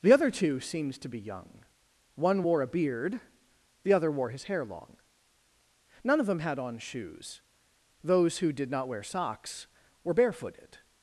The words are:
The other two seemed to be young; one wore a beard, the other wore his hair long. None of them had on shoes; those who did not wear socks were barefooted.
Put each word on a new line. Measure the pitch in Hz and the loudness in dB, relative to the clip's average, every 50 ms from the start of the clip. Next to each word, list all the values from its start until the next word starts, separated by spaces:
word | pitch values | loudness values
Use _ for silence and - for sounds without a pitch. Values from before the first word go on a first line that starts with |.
The | - 196 | 10 10
other | 262 277 330 262 | 8 8 8 2
two | - - 190 156 139 131 | 2 2 0 0 0 -2
seemed | - - - 160 151 139 131 - | -4 -6 -6 -4 -4 -4 -6 -8
to | - 135 | -10 -10
be | 123 113 | -10 -10
young; | 101 104 98 92 85 - - - - _ _ _ _ _ _ _ _ _ _ | -8 -8 -10 -10 -12 -16 -20 -20 -20 _ _ _ _ _ _ _ _ _ _
one | - 151 180 196 196 | 0 2 2 2 2
wore | 175 170 170 151 | 2 2 2 2
a | 135 | 2
beard, | 123 - 165 160 143 123 113 131 180 226 240 - - _ _ _ _ _ _ _ _ _ _ _ | 0 0 0 0 0 0 -2 -4 -4 -4 -6 -12 -16 _ _ _ _ _ _ _ _ _ _ _
the | 190 196 | 2 4
other | 180 160 160 | 4 4 0
wore | 147 139 127 113 | 0 0 -2 -4
his | 120 135 - | -4 -10 -8
hair | - 202 175 131 | -4 -4 -4 -4
long. | 104 90 82 - - - _ _ _ _ _ _ _ _ _ _ _ _ _ _ _ _ _ _ _ - - - | -6 -10 -14 -14 -18 -20 _ _ _ _ _ _ _ _ _ _ _ _ _ _ _ _ _ _ _ -20 -6 0
None | 240 294 311 | 0 2 2
of | 254 | 2
them | 202 190 165 | 0 0 -2
had | 156 170 139 135 | -2 -4 -4 -4
on | 127 123 117 113 | -6 -8 -8 -10
shoes; | - - - 127 104 80 - - - - - - _ _ _ _ _ _ _ _ _ _ _ _ - | -12 -10 -10 -10 -10 -10 -14 -16 -16 -16 -16 -18 _ _ _ _ _ _ _ _ _ _ _ _ 0
those | 151 185 185 175 165 - - | 2 4 4 4 2 2 0
who | 180 160 143 | -2 -2 0
did | 127 139 123 | -2 -4 -4
not | 143 131 131 | -2 -4 -4
wear | 127 120 104 101 | -4 -6 -8 -8
socks | - - 185 175 123 110 - - - - - - _ _ _ _ _ _ _ _ | -8 -6 -4 -4 -4 -6 -8 -12 -14 -14 -14 -16 _ _ _ _ _ _ _ _
were | 170 165 | 0 4
barefooted. | 185 247 240 - - - 98 - - - - - - _ _ _ _ | 4 4 4 2 -4 -10 -12 -12 -14 -20 -20 -20 -20 _ _ _ _